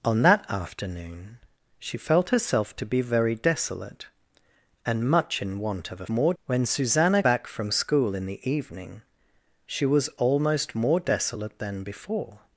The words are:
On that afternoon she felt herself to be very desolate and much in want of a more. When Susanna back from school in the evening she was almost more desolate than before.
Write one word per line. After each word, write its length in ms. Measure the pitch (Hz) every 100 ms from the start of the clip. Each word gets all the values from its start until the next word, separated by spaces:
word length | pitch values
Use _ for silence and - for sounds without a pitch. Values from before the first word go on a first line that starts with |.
On 200 | 120 110
that 260 | 151 202 -
afternoon 880 | 98 85 - 98 87 85 85 98 120 - _ _ _
she 200 | - 113
felt 340 | - 160 180
herself 440 | 247 - 113 104 -
to 100 | 107
be 140 | 127
very 340 | 123 117 117
desolate 720 | 113 165 160 - 92 101 - - _ _ _ _ _ _ _
and 240 | - 113 120
much 360 | 165 - -
in 160 | 98 98
want 320 | 107 95 -
of 100 | 92
a 60 | 92
more. 260 | 113 151 180
When 220 | - 127 123
Susanna 560 | - 127 151 175 202
back 240 | 131 120
from 260 | - - 104
school 440 | - - 147 117
in 100 | 95
the 160 | 95 98 113
evening 540 | 147 127 92 92 104 _ _ _ _ _ _ -
she 180 | -
was 240 | 139 143 - -
almost 560 | 123 143 151 151 -
more 260 | 117 120 175
desolate 600 | - 104 - 110 107 _
than 240 | 104 98
before. 580 | 98 101 - 214 - 101 _